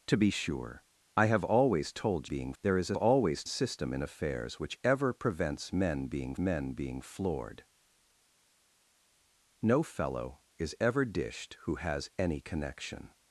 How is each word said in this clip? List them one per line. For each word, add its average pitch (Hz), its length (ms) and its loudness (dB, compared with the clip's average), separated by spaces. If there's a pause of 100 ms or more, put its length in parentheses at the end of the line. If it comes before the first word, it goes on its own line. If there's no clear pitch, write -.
'To 135 100 6
be 104 120 6
sure. 64 540 -4 (320)
I 107 120 6
have 110 160 4
always 107 480 4
told 90 380 -2
being 69 360 -4
there 95 160 2
is 90 120 0
a 101 60 -2
always 107 500 4
system - 480 -4
in 65 80 -2
affairs 65 580 -6
which - 240 -6
ever 131 300 2
prevents 82 600 -2
men 80 340 2
being 67 320 -4
men 78 340 0
being 65 280 -6
floored. 65 640 -6 (2000)
No 123 220 6
fellow 65 560 -4 (180)
is 80 220 -4
ever 123 260 2
dished 87 560 -6
who 78 140 -2
has 73 420 -4
any 85 220 0
connection. - 720 -8 (180)